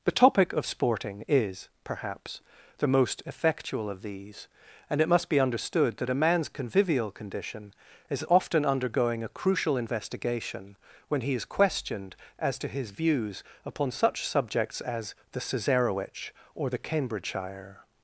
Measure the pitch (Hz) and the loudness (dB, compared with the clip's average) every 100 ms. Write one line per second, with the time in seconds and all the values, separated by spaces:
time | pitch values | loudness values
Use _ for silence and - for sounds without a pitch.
0 | - - 254 - 180 - - - 123 110 | 0 6 8 8 2 0 -2 -2 0 0
1 | 110 101 - 143 104 95 - _ - 117 | -4 -8 2 2 2 -6 -16 _ -8 -6
2 | 104 98 - - _ - - _ 143 135 | -6 -8 -12 -16 _ -20 -20 _ 2 4
3 | 123 - - - 165 - - 123 107 95 | 4 0 -10 0 0 0 -6 -4 -4 -6
4 | 107 98 101 104 - _ - - _ 147 | -8 -8 -12 -16 -20 _ -20 -20 _ 0
5 | 156 175 - 143 131 117 - 170 135 104 | 4 4 4 2 4 0 -2 2 2 0
6 | 127 131 156 175 151 - 123 185 185 135 | -2 2 2 2 -2 -6 0 2 4 0
7 | 110 - 104 101 - 110 104 _ - - | 0 -6 -6 -6 -6 -10 -14 _ -20 -20
8 | _ 135 - 180 - 160 147 135 123 127 | _ -6 4 4 4 2 2 0 0 2
9 | 120 117 113 - 190 190 165 135 113 113 | 2 0 -6 -2 0 2 2 0 0 -4
10 | - 117 120 120 - 107 98 98 _ - | -6 -4 -2 -2 -4 -10 -12 -20 _ -20
11 | _ 143 117 127 - - 196 - - 107 | _ -2 0 -2 -4 2 2 2 -6 -6
12 | 95 - - - 143 - 127 139 113 98 | -8 -14 -20 -4 -4 -2 -6 -6 -8 -2
13 | 160 143 107 95 - - 139 - 139 - | 0 2 0 -6 -14 -14 -12 -2 -2 2
14 | 226 - - 147 117 120 110 - 135 117 | 2 2 0 0 0 -2 -2 -4 -4 -4
15 | 107 - _ 127 - 123 107 127 120 98 | -6 -14 _ -8 -4 -2 2 2 2 0
16 | 98 - - - - - 139 123 - 156 | -4 -8 -14 -16 -18 -6 -4 -4 -2 -2
17 | 127 107 - 101 92 98 98 95 _ _ | -2 -4 -4 -6 -6 -10 -14 -18 _ _